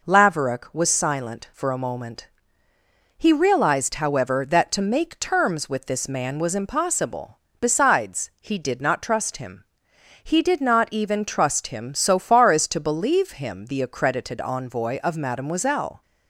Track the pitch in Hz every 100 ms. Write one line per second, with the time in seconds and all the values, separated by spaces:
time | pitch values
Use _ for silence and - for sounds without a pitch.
0 | - 196 202 165 131 123 - 151 170 -
1 | 160 139 117 117 - _ 135 131 127 123
2 | 117 117 - _ _ _ _ _ _ _
3 | _ _ 330 294 370 381 180 139 - -
4 | 151 143 127 131 139 170 - - 196 254
5 | 330 - - 370 285 160 - 135 - 131
6 | - 135 127 143 170 196 196 277 349 -
7 | 135 80 - _ _ _ 240 - 269 160
8 | 104 - - _ - 202 139 123 143 -
9 | - 220 - - 104 95 _ _ _ _
10 | _ - - 311 330 359 262 226 220 214
11 | 208 208 208 - 151 - - 113 120 143
12 | - 185 - 233 233 156 - 170 151 156
13 | 220 370 381 - 131 92 107 135 127 -
14 | 139 127 - 120 - 127 127 120 117 135
15 | 165 160 135 120 139 180 262 285 151 -
16 | _ _